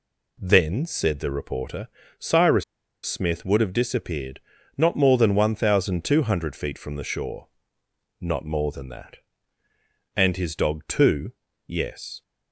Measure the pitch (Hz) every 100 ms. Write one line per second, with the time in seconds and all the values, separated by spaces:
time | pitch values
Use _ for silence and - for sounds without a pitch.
0 | _ _ _ - 95 95 78 104 165 -
1 | 82 71 73 69 - 65 64 80 110 _
2 | - _ - 160 175 117 - _ _ _
3 | - - 90 82 90 107 101 101 127 117
4 | - 78 65 65 _ _ _ - 160 -
5 | 139 127 110 101 107 107 110 101 95 90
6 | - 147 113 92 80 - 76 69 76 73
7 | - - 65 52 - _ _ _ _ _
8 | _ _ 87 73 76 78 76 71 65 57
9 | - - _ _ _ _ _ _ _ _
10 | _ - 95 87 82 - 80 78 - -
11 | 139 76 73 _ _ _ - 82 64 -
12 | - - _ _ _